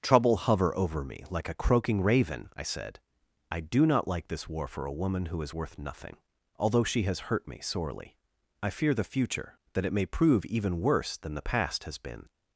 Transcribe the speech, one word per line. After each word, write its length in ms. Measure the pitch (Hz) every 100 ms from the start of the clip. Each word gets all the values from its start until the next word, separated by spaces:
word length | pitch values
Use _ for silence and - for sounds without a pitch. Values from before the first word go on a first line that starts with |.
"Trouble 340 | - 127 120 107
hover 380 | - 101 90
over 280 | - 92 78
me 200 | 67 - -
like 180 | 87 -
a 60 |
croaking 480 | - - 120 117 104
raven," 480 | 95 127 120 64 -
I 80 | -
said. 360 | 73 - 52 - _ _ _ _ _
"I 80 | 82
do 260 | 80 123
not 220 | 160 135 -
like 200 | 87 -
this 220 | 80 -
war 180 | 80 69
for 180 | -
a 60 | 69
woman 360 | 73 95 92 85
who 140 | 82
is 140 | 73
worth 240 | 80 78 -
nothing, 400 | 71 - - - _ _ _ _
although 260 | 110 120
she 200 | 117 123
has 160 | 98 90
hurt 300 | - 113 -
me 120 | 57
sorely. 560 | - 95 78 50 50 _ _ _ _ _
I 80 | 101
fear 240 | - 151
the 100 | 113
future, 540 | - 135 123 - - _ _
that 120 | -
it 80 | 87
may 120 | 101
prove 400 | 92 - 165 117
even 360 | - 113 101 85
worse 360 | 110 110 - -
than 180 | 85
the 60 | 73
past 440 | - 120 90 -
has 120 | - 73
been." 320 | 67 58 - _ _